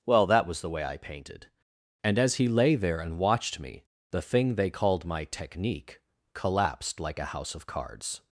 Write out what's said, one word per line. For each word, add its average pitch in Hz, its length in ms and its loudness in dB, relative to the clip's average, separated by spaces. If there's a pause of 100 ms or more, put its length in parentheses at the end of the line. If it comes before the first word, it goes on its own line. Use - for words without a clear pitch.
Well 113 220 8
that 107 200 4
was 85 140 -6
the 87 80 -6
way 80 140 -4
I 69 140 -6
painted; - 540 -16 (520)
and 104 140 2
as 123 180 2
he 127 120 4
lay 120 260 6
there 90 260 0
and 82 200 -6
watched 104 400 0
me, 67 260 -14 (240)
the 90 120 -2
thing 127 340 0
they 98 160 0
called 95 340 0
my 80 200 -4
'technique' 85 760 -8 (320)
collapsed - 680 -2
like 76 200 -6
a 73 160 -6
house 71 180 -8
of - 140 -14
cards. - 540 -8 (180)